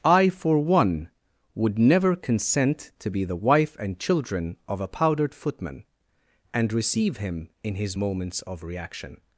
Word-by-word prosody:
I 185 +4 +7
for 175 -4 +1
one 145 - +2 0.4
would 110 -1 -1
never 180 +10 +6
consent 135 - 0
to 105 - -6
be 95 0 -2
the 90 -1 -4
wife 150 - +3
and 95 -4 -6
children 95 - -2
of 100 -1 -5
a 95 - -3
powdered 150 +4 +1
footman, 90 - -7 0.7
and 115 -2 0
receive 115 - +1
him 85 -5 -7
in 105 -2 -4
his 100 -1 -4
moments 95 -2 -3
of 90 -2 -11
reaction. 85 0 -10
110 Hz, 155 wpm, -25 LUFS, 95-155 Hz, 0.7 s, I